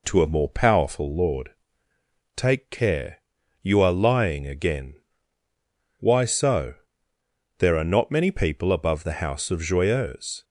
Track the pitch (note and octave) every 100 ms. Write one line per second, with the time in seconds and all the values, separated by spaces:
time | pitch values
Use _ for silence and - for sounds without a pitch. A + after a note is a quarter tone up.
0 | - F#2 D2+ D#2 D2 - A#2 G2+ C#2 -
1 | D2 D#2 F2 C2+ B1+ _ _ _ _ _
2 | _ _ _ - B2+ C3+ _ - A2+ D2+
3 | B1 - _ _ _ _ F#2+ G2+ F#2+ F2+
4 | A2+ B2+ G2 D2 C#2 C#2 F2 D2 C2+ C2+
5 | _ _ _ _ _ _ _ _ _ _
6 | A2 B2 B2 - C#3 A2 B1+ - _ _
7 | _ _ _ _ _ _ F2+ D#2+ D#2+ G2+
8 | - D3 F#3 - E2 D2 F2+ F#2 E2 D#2
9 | E2 D2+ D#2+ C#2+ - F2 E2 F2+ F#2+ B2+
10 | G2 - - - _